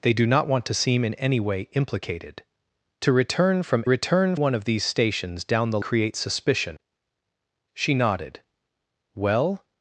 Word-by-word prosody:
They 120 - +4
do 115 +1 +3
not 140 +7 +3
want 130 -4 0
to - - -3
seem 125 +3 +2
in 110 - -2
any 130 -2 0
way 100 -2 -4
implicated. 100 -11 -5 0.6
To 140 - +3
return 175 +9 +3
from 125 -8 -1
return 180 +9 +2
one 145 -5 +1
of 110 -4 -3
these 110 -2 -1
stations 90 -7 -1
down 115 0 0
the 105 -1 -1
create 110 0 -1
suspicion." - - -1 1.0
She 150 - 0
nodded. 115 -7 -1 0.7
"Well?" 115 - 0
120 Hz, 155 wpm, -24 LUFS, 110-135 Hz, 1.0 s, They